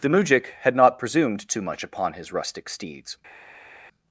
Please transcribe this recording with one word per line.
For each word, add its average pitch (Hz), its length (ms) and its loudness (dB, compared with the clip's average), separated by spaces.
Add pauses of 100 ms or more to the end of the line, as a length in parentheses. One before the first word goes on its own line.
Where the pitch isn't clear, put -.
The 139 80 0
mujik 147 440 2 (100)
had 127 160 2
not 127 240 6
presumed 120 500 -2
too 107 140 -4
much 80 200 -6
upon 90 300 -6
his 85 180 -16
rustic - 380 -8
steeds. 73 480 -14 (920)